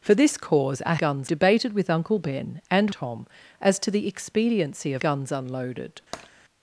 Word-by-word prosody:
For 210 - +6
this 295 +4 +5
cause, 135 -4 0
I 170 - +1
guns 145 -4 -1
debated 200 - +3
with 195 -4 -1
Uncle 165 +7 +1
Ben 150 +1 -7
and 200 +3 +4
Tom 120 - -9 0.3
as 195 0 +3
to 220 - -1
the 205 0 -1
expediency 200 -8 -1
of 130 - -4
guns 140 -3 -1
unloaded. 130 -2 -7
165 Hz, 165 wpm, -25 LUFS, 135-205 Hz, 0.3 s, For